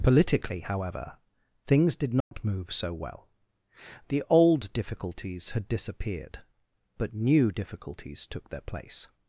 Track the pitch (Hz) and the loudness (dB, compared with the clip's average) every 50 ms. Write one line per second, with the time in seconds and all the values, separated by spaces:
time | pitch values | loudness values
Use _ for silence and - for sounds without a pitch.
0 | - 131 127 143 139 - - 120 - - 104 87 - - 101 98 95 92 90 65 | 6 8 6 6 6 4 2 0 0 -6 -8 -8 -6 -6 -6 -4 -4 -6 -8 -8
1 | 64 - - _ _ _ _ _ _ _ _ _ _ - 135 143 165 170 - _ | -12 -12 -14 _ _ _ _ _ _ _ _ _ _ 4 4 6 6 4 2 _
2 | 151 120 117 131 - _ - - - 107 98 95 90 - - - - 85 87 80 | -4 0 0 -2 -2 _ -12 -6 -4 -2 -2 -4 -6 -4 -4 -4 -4 -4 -6 -8
3 | 78 62 - - _ _ _ _ _ _ _ _ _ _ _ - - - - - | -10 -10 -12 -14 _ _ _ _ _ _ _ _ _ _ _ -20 -20 -20 -20 -20
4 | _ _ 135 143 - _ 170 165 170 170 165 143 - - - 120 - - 101 - | _ _ -4 -4 0 _ 6 8 8 8 6 4 0 -4 -4 -6 -4 -4 -6 -6
5 | - 90 87 - - 95 90 87 - - - 113 98 _ 117 104 - - - _ | -6 -8 -8 -8 -10 -10 -8 -6 -8 -4 -4 -4 -2 _ -2 -2 -2 -2 -4 _
6 | - 110 95 80 - - - - - _ _ _ _ _ _ _ _ _ _ - | -6 -4 -4 -6 -8 -12 -16 -18 -20 _ _ _ _ _ _ _ _ _ _ -6
7 | 113 - 117 107 110 127 151 156 127 107 92 - 95 - - - - - - - | -6 -4 -4 -2 2 4 4 4 4 4 0 -4 -8 -8 -10 -12 -12 -12 -12 -12
8 | - 71 71 - - - - - _ - - 71 _ - 87 78 - - - - | -12 -12 -10 -10 -10 -10 -10 -12 _ -10 -12 -10 _ -8 -10 -10 -10 -12 -14 -14
9 | - _ _ _ _ | -14 _ _ _ _